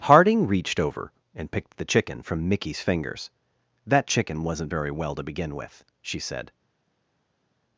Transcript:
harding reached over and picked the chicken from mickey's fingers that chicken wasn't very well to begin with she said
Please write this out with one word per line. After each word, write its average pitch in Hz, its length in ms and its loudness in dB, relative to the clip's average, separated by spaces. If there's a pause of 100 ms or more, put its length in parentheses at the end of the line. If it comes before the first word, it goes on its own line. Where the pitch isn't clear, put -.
harding 180 420 8
reached 98 320 0
over 71 320 -2 (240)
and 80 160 -8
picked - 260 -6
the 90 80 -6
chicken 76 380 0
from 85 260 -2
mickey's - 320 -2
fingers 82 480 -2 (560)
that 135 220 2
chicken 80 340 -2
wasn't 80 320 -4
very 73 220 -2
well 76 240 -6
to 71 80 -8
begin 76 320 -6
with - 260 -14 (180)
she - 200 -8
said - 320 -10 (1300)